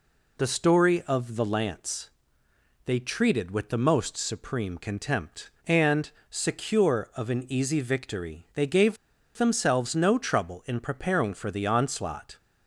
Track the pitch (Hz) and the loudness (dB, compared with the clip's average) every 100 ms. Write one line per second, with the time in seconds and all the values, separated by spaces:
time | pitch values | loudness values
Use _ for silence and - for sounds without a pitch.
0 | _ _ _ - 131 - 170 175 175 175 | _ _ _ -4 -2 2 4 6 4 2
1 | - 131 120 113 107 107 110 78 - - | 0 -2 -2 -4 0 0 -2 -6 -10 -10
2 | - _ _ _ _ _ _ _ - 127 | -12 _ _ _ _ _ _ _ -4 -4
3 | 127 - 233 131 87 107 - 117 135 151 | -4 2 2 2 0 -6 -4 0 2 2
4 | - - - 110 - 131 98 85 - 101 | 0 -8 -8 -8 -8 -6 -6 -6 -8 -6
5 | - 131 76 - - _ - 165 151 147 | -2 -4 -4 -16 -20 _ 0 4 4 2
6 | 151 _ _ - - - - 214 180 117 | -2 _ _ -4 -4 -4 -2 2 4 2
7 | - - 113 123 127 131 135 156 120 131 | -4 -8 -4 -4 -2 -2 0 -2 0 -2
8 | - 98 85 80 - - 143 185 214 202 | -2 -8 -8 -10 -10 -4 0 4 4 0
9 | _ _ _ - 233 226 160 127 120 160 | _ _ _ 0 2 4 2 2 2 2
10 | 175 240 - 117 87 87 - 120 - 135 | 4 2 2 -2 -2 -10 -6 -6 -4 -6
11 | 185 185 107 98 107 98 101 117 135 - | 0 0 0 -2 -6 -2 2 2 0 -2
12 | 90 73 - - _ _ | -6 -8 -14 -20 _ _